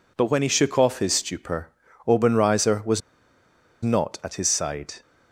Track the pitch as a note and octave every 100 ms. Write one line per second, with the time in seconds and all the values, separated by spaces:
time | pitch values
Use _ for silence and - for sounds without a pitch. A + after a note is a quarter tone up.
0 | _ - A#2 C#3 C#3 - C#3 - B2+ -
1 | F#2+ - - F2 - E2 D#2+ _ _ _
2 | - A#2 A#2 A2+ G#2 G#2+ A2 G#2 A2 A2
3 | _ _ _ _ _ _ _ _ A#2 A2+
4 | D2+ - F#2 - F#2 - D#2 D2 C#2+ -
5 | _ _ _